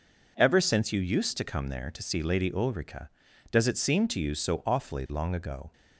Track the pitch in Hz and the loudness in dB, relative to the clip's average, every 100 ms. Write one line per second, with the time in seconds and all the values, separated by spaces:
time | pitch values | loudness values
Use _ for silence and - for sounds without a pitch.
0 | _ _ _ - 127 180 - 107 107 101 | _ _ _ 2 6 6 4 2 2 -2
1 | 90 127 233 - - 78 67 65 64 - | 0 0 -2 -4 -4 -4 -4 -6 -8 -10
2 | - 85 78 92 92 90 123 101 71 - | -4 -2 0 2 0 0 -2 -4 -8 -12
3 | 69 _ _ - _ 117 117 - - 165 | -14 _ _ -20 _ 4 4 0 2 2
4 | 226 - 73 73 - 82 - 131 - 69 | 2 0 -2 -2 -2 -2 0 -2 -2 -8
5 | 65 73 82 90 80 67 67 _ _ | -4 -4 -2 -4 -6 -10 -12 _ _